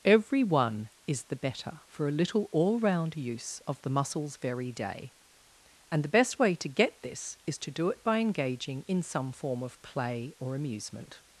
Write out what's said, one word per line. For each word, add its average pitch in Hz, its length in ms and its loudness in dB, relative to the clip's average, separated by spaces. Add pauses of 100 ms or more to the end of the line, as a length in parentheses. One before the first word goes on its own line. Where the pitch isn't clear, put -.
Every 220 400 6
one 117 460 2 (160)
is 143 200 -2
the - 100 -6
better 135 520 -6
for 151 200 -2
a 143 40 0
little 185 400 2
all 190 280 4
round 175 360 2
use 120 520 -6
of 139 160 -4
the 135 60 -4
muscles 139 480 -2
very 123 340 -4
day; 110 420 -8 (800)
and 156 100 2
the 147 80 -4
best 240 300 4
way 202 160 4
to - 120 -8
get 208 360 0
this - 420 -10
is 151 140 -4
to - 100 -8
do 160 200 -2
it - 140 -4
by 220 140 2
engaging 139 680 -2
in 185 160 0
some 131 280 -4
form 127 300 -4
of 127 220 -8
play 123 560 -4
or 131 160 -4
amusement. 117 680 -8 (180)